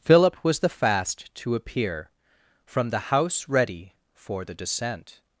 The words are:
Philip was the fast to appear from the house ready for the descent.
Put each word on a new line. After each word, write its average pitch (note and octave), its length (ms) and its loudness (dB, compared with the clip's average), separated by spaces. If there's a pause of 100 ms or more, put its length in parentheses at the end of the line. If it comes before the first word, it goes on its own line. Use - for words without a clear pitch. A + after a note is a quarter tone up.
Philip F3 400 6
was D#3+ 160 2
the F3 100 0
fast - 680 -2
to - 180 -6
appear G2+ 560 -6 (560)
from A#2+ 240 -2
the - 240 -4
house D#3+ 340 0
ready G#2 460 -2 (220)
for F#2+ 280 -8
the F2+ 120 -12
descent. F#2+ 680 -8 (200)